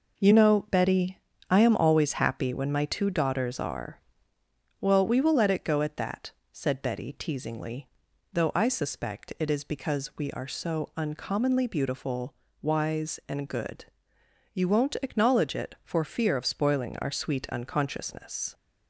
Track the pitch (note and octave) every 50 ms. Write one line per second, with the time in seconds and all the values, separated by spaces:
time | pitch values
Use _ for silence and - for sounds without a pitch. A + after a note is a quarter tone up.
0 | _ _ _ _ G3 G3 G#3+ A3 G#3+ G#3+ G#3+ G#3 - _ - F3+ F#3 F#3 F#3+ F#3
1 | F3+ F#3 F#3 _ _ _ _ _ - _ F#3 G3+ A3+ A#3 A3 - - D#3+ D#3+ D#3
2 | D3+ C#3+ - - C3+ C3+ - _ C3 B2+ B2 - C3+ C#3+ C#3+ D3 D3 - - -
3 | G3+ G3+ F#3 - C#3 C3+ C3 C3 B2+ B2 B2+ - B2 F2 C2 B1+ A#1+ - - _
4 | _ _ _ _ _ _ _ _ _ _ _ _ _ _ _ _ - G3 G3 F#3+
5 | F#3+ G#3 A#3+ B3+ C#4+ D#4+ D#4+ C4 G#3+ G3 G3 - _ - D3+ D3 D3+ D3+ _ -
6 | A2+ A#2+ - - - - _ _ _ _ _ - - D3+ C3+ C3 - B2+ G#2+ -
7 | G#2+ B2 - _ - - C#3+ B2+ - A#2+ A2+ G#2+ G2+ - A#2 C#3 - _ _ _
8 | _ _ _ _ _ _ - F3 E3 D#3 - E3 G#3 B3+ - - D3+ - - _
9 | B2 A2 G2+ - - - - _ D#3 D3 D3 C#3+ - _ D3+ - - E3 D3 C#3
10 | C#3 - _ - D3 C#3+ - - C3 C3+ - - - E3+ D#3+ D#3 D#3 - _ E3+
11 | D#3 D3+ D3+ - - - G3 G#3+ A#3+ C4 B3+ B3+ B3+ A#3 - D3+ C3+ B2+ B2+ -
12 | - C#3 B2 B2 B2 C#3 _ _ _ _ _ _ - D3+ D#3 D#3 D#3 D#3 D#3 D#3
13 | D#3 D3+ - - _ - D3+ C#3+ C#3+ C#3 - A#2+ - - - - - _ _ _
14 | _ _ _ _ _ _ _ _ _ _ _ F#3 F#3 F3 G3+ A3 C4 C#4+ - -
15 | - - - G#3+ G#3 B3 C4+ A3+ D#3+ C#3 - B2 - - - _ _ - - E3
16 | D#3 - - - A#3 G3+ D3 B2+ - - - - D3 C#3+ D3 C#3 B2 G2+ B1 -
17 | - C3+ - - - - D3 C3 - - - A#2+ - - - D3+ C#3+ C#3 - -
18 | - - - - - - - - - - - _ _ _ _ _ _